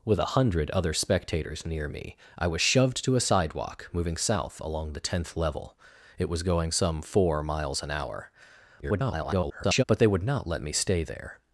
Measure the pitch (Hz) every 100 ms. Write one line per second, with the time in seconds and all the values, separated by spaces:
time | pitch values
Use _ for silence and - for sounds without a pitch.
0 | - 92 - 135 127 85 73 92 85 76
1 | - 92 - 82 76 78 82 78 73 -
2 | - - - - 87 82 - 135 127 -
3 | - 127 - 98 80 71 - - - 87
4 | 85 80 - 101 - - - 80 78 73
5 | - 92 82 - 80 - - _ - -
6 | - - 90 85 90 85 82 - 90 80
7 | - 104 90 76 76 76 71 69 73 73
8 | 64 50 - _ - - - - - 101
9 | 131 82 - 92 76 - 101 - 127 110
10 | 113 95 104 143 - 76 73 - - 90
11 | 78 55 - - _